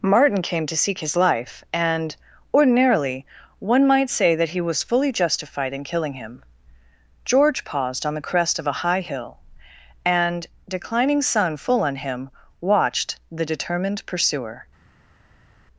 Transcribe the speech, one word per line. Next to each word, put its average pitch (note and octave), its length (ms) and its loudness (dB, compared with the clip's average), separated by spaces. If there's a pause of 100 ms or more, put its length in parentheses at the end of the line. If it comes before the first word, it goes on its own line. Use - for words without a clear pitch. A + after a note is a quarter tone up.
Martin G3+ 380 4
came E3 240 -2
to D3+ 120 -4
seek G3 200 -2
his - 180 -6
life, D#3 560 0
and, E3 440 -2 (360)
ordinarily, A#3+ 720 4 (360)
one B3 260 4
might C4+ 240 4
say F3 240 2
that D#3+ 160 0
he F3 100 -4
was E3+ 220 -2
fully C4+ 300 0
justified C#3+ 640 -2
in C#3 100 -10
killing D#3 300 -4
him. A#2+ 300 -14 (800)
George C#4+ 400 2
paused C3 400 -4
on D3+ 120 -2
the D3+ 60 -6
crest F3 360 0
of D3 80 -10
a C#3+ 160 -2
high F3+ 200 0
hill, B2+ 360 -10 (680)
and F3 440 0 (200)
declining B3+ 540 0
sun F#3 340 0
full A#3 280 0
on C#3 140 -2
him, C3 340 -6 (280)
watched F3 600 0 (100)
the E3 140 -4
determined F3 640 -4
pursuer. B2+ 600 -4 (1120)